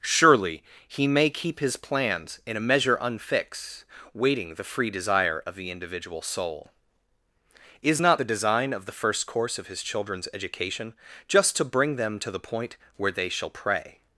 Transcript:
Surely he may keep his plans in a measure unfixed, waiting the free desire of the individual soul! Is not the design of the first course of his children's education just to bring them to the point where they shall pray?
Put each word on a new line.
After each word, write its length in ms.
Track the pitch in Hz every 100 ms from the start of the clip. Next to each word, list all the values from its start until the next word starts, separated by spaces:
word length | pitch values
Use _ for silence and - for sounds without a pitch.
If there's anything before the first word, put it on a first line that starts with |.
Surely 600 | - - 165 131 92 78 _ - _
he 200 | - 139
may 220 | 143 156
keep 300 | - 170 -
his 180 | 139 -
plans 640 | - 135 123 87 78 -
in 120 | - 107
a 20 |
measure 380 | 117 139 131 120
unfixed, 840 | 123 113 - 127 - - - - - - -
waiting 420 | - 131 135 82
the 80 | 80
free 260 | 98 - 113
desire 540 | 98 90 98 90 80
of 100 | -
the 160 | 92 92
individual 500 | 90 87 90 87 82
soul! 500 | - - 87 76 - _ _ _ _ _ _ _ _ - - -
Is 200 | 143 156
not 240 | 175 160
the 60 |
design 500 | 117 107 107 113 135
of 120 | 110 95
the 60 |
first 340 | - 110 104 -
course 320 | 117 117 -
of 100 | 95
his 140 | 92
children's 460 | - 110 101 92 -
education 600 | 98 95 - 92 - 113 - - - -
just 280 | 196 190 -
to 80 |
bring 320 | 143 127 143 135
them 240 | 110 104
to 100 | -
the 100 | 95
point 360 | - 113 117 - - -
where 160 | 98
they 160 | 95 92
shall 220 | - 80
pray? 500 | - 104 98 - - _